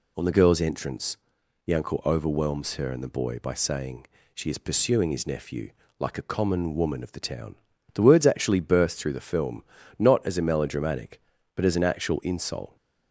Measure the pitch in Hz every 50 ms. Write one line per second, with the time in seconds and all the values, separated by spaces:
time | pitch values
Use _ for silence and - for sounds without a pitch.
0 | _ _ _ - 85 90 78 98 92 87 87 80 82 80 73 - - 69 64 -
1 | - - - _ _ _ _ _ _ _ _ _ _ - 85 78 76 - 78 -
2 | - - 80 80 76 80 73 73 76 76 73 71 69 - - - 69 64 64 62
3 | 65 64 - 67 62 62 60 60 - 65 62 - - - 73 67 67 65 64 62
4 | 64 _ _ _ _ _ _ - - 78 73 - _ - 73 - - - 120 113
5 | 92 80 71 60 - - 69 - - - 62 58 52 50 _ _ _ _ _ _
6 | - - - - - - - - 107 101 92 90 87 82 73 80 82 78 71 64
7 | 60 - - - - - 69 60 53 50 50 _ _ _ _ _ _ _ _ -
8 | 104 127 - - 143 139 - - - - 101 92 80 - 90 87 87 82 - -
9 | - 78 67 64 - - - 82 73 64 58 57 _ _ - - - - - -
10 | 104 123 131 - - 101 85 90 85 82 80 78 76 71 - 73 73 78 76 62
11 | - - - _ _ _ _ _ _ _ _ - 90 92 82 87 90 90 - -
12 | - - 82 - - 87 92 85 - - - - 50 - _ _ _ _ _ _
13 | _ _